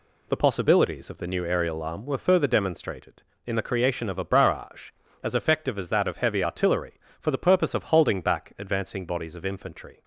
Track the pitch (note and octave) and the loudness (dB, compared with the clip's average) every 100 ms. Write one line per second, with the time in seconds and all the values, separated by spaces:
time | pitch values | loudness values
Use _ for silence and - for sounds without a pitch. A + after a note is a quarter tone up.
0 | _ _ _ C3+ C#3+ - A2+ F3+ C3 D2 | _ _ _ 2 2 2 4 4 4 -2
1 | - - F2+ F2+ E2+ F2+ E2+ D#2+ D#2 E2+ | -10 -8 -4 -4 0 0 0 -2 -4 -6
2 | C3 C3+ - F#3 C#3 A2 G2 F2 - C#2+ | -6 -2 2 2 4 2 2 -4 -10 -10
3 | - - _ _ - A2+ - A#2+ B2+ - | -14 -20 _ _ -4 -4 -2 0 0 0
4 | A2 F2+ F2+ C3 A#2+ D2 A#1 - - _ | -4 -4 2 4 4 2 -8 -18 -20 _
5 | _ _ A#2 A2+ - D#3 - G2+ F2+ G#2 | _ _ -4 -2 0 0 0 -4 -2 0
6 | F#2+ - A#2+ G2+ E2+ - G3 G#2+ C#2+ _ | 0 -2 -2 0 -2 0 0 0 -4 _
7 | _ _ - C3 F3 F#3 D#3+ G#2+ - D#3+ | _ _ -4 0 4 4 2 -2 2 4
8 | C3 F#2+ F2+ E2+ - - G2 G2 F#2+ G2 | 4 2 0 -2 -4 -14 -4 -4 -2 -8
9 | F2 F2 E2 E2+ F#2+ G2 F2+ D#2+ D2 - | -4 -6 -6 -6 -6 -6 -10 -14 -18 -20